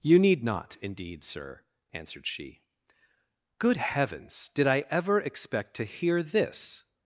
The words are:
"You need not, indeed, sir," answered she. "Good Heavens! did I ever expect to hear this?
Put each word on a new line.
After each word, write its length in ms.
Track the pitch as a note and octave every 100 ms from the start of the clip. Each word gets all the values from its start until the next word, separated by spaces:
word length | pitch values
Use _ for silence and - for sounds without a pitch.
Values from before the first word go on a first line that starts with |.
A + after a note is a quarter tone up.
"You 160 | D3 F3
need 260 | G3 E3+
not, 340 | A#2 F#2+ - -
indeed, 420 | G2 F#2+ F2 E2
sir," 400 | - D#2 C#2 C2+ _ _ _
answered 320 | D#2+ D#2 C#2
she. 360 | - - C#2 - _ _ _ _ _ _ _ _ _ _
"Good 180 | A#3 B3
Heavens! 720 | - C#3+ C3+ D2+ - - -
did 100 | -
I 200 | C#3 C3+ -
ever 320 | E3 F3+ G3+
expect 540 | C#3 - - A2+ G2+
to 80 | -
hear 400 | A2 - E3+ E3+
this? 600 | D#3+ G#3+ D#3+ - - - _ _